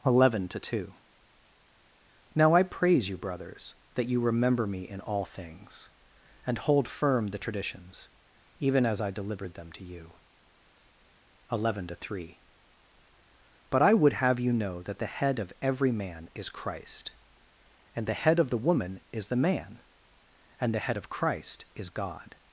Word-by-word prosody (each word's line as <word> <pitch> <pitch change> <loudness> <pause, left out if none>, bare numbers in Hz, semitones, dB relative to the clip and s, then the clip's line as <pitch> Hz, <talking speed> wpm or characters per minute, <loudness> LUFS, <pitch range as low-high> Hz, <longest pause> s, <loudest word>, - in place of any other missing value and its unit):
Eleven 125 -7 +5
to - - -5
two - - -4 1.4
Now 155 +1 +7
I 180 - +9
praise 180 - +3
you, 95 -2 -5
brothers, 90 -3 -9 0.2
that 125 -1 -1
you 125 -1 +2
remember 120 0 +3
me 95 -3 -6
in 100 -1 -9
all 100 -1 -3
things, 85 -2 -14 0.5
and 125 -2 -1
hold 145 -4 +3
firm 130 -7 +1
the 100 +1 -5
traditions, 100 -3 -7 0.5
even 135 -2 +3
as 110 -4 +1
I 100 -3 -1
delivered 100 -2 -7
them 85 0 -14
to 95 - -13
you. 85 -2 -14 1.4
Eleven 110 -4 -1
to 85 - -7
three 90 -5 -9 1.3
But 130 +2 +4
I 205 - +8
would 150 -10 +7
have 125 -1 +3
you 125 0 +1
know 100 -6 -2
that 100 +3 -8
the - - -4
head 135 -2 0
of 100 -4 -5
every 135 0 +2
man 90 -7 -6
is - - -2
Christ, - - -7 0.8
and - - -5
the - - +1
head 160 +2 +4
of 150 -7 +3
the 120 - +2
woman 110 - 0
is 110 -3 0
the 125 - -2
man, 165 +10 0 0.8
and - - +1
the - - -2
head - - 0
of - - -9
Christ - - 0
is - - -2
God. - - -8
115 Hz, 160 wpm, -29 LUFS, 95-130 Hz, 1.4 s, I